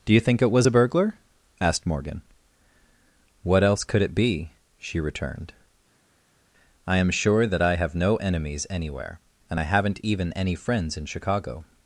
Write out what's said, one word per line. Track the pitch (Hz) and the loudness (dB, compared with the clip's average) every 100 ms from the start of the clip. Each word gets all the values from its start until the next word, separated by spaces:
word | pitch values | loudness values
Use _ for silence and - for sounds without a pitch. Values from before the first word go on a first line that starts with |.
"Do | - | 4
you | 110 | 4
think | 127 120 | 4 2
it | 123 | 4
was | 123 | 4
a | 123 | 4
burglar?" | 120 123 165 208 - _ _ _ _ | 4 4 2 0 -4 _ _ _ _
asked | 87 82 87 | 0 0 -4
Morgan. | 73 73 73 _ _ _ _ _ _ _ _ _ _ _ _ | -4 -6 -12 _ _ _ _ _ _ _ _ _ _ _ _
"What | 87 95 | 2 4
else | 101 101 | 4 2
could | - 107 | 0 0
it | 101 | 0
be?" | - 120 82 80 _ _ _ | 0 0 -2 -6 _ _ _
she | - 85 | -8 -4
returned. | 76 - 65 69 87 _ _ _ _ _ _ _ _ _ _ _ _ _ - | -4 -6 -8 -8 -14 _ _ _ _ _ _ _ _ _ _ _ _ _ -2
"I | 92 | 2
am | 90 | 2
sure | - 107 107 113 | 2 2 2 2
that | 87 | 2
I | 87 85 | 2 0
have | 82 | -2
no | 85 92 110 | 0 0 0
enemies | 98 85 76 73 - | 0 -2 -4 -8 -8
anywhere, | 92 78 69 50 87 _ _ _ | -6 -6 -8 -12 -14 _ _ _
and | 82 | -4
I | |
haven't | 80 101 101 95 | 2 2 2 -2
even | 110 101 87 | -4 -2 -2
any | 92 95 85 | -2 -2 -2
friends | - 120 80 - | -2 -2 -2 -6
in | 76 | -10
Chicago." | 87 - 101 - 62 78 _ | -8 -4 -4 -4 -12 -16 _